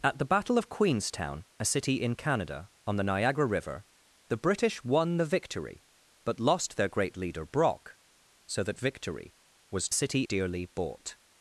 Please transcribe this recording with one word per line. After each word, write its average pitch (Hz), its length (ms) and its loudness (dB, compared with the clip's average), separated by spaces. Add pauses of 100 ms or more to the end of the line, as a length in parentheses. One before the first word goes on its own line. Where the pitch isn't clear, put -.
At 139 140 2
the 143 80 0
battle 202 320 2
of 226 120 0
Queenstown, 98 760 0 (140)
a 107 60 -2
city 135 360 0
in 120 140 0
Canada, 92 540 -2 (180)
on 107 80 0
the 101 80 2
Niagara 113 420 2
River, 90 400 -2 (440)
the 120 80 0
British 208 460 0
won 165 340 2
the 165 120 0
victory, 85 540 -4 (420)
but 117 140 -2
lost 143 360 2
their 98 140 2
great 98 260 0
leader 85 300 -4
Brock, - 520 0 (500)
so - 160 -2
that 101 160 -4
victory 85 560 -6 (340)
was 95 220 -2
city - 380 0
dearly 90 340 0
bought. - 540 -6 (220)